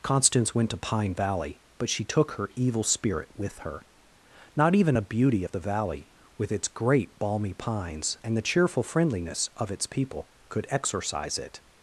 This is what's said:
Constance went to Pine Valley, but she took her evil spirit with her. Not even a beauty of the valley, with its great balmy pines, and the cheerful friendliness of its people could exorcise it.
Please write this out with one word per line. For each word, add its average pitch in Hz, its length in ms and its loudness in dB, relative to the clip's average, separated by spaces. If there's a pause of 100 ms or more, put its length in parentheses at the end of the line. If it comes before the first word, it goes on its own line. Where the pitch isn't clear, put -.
Constance 131 540 4
went 113 160 2
to 98 60 -2
Pine 104 360 0
Valley, 92 480 -2 (160)
but 120 120 -2
she - 140 -2
took - 280 2
her - 240 -4
evil 123 280 2
spirit 90 520 0
with 98 240 -6
her. - 240 -8 (720)
Not 160 200 6
even 160 220 6
a 107 60 4
beauty 110 420 2
of 87 100 -4
the 98 80 -4
valley, 95 500 -2 (280)
with 107 140 -2
its 104 160 -2
great 123 520 0
balmy 104 340 -2
pines, 85 720 -4
and 113 120 0
the 110 60 0
cheerful 175 400 2
friendliness 113 760 0
of 104 140 -4
its 95 160 -4
people - 420 -4 (200)
could - 220 -4
exorcise 85 680 -2
it. - 220 -12 (220)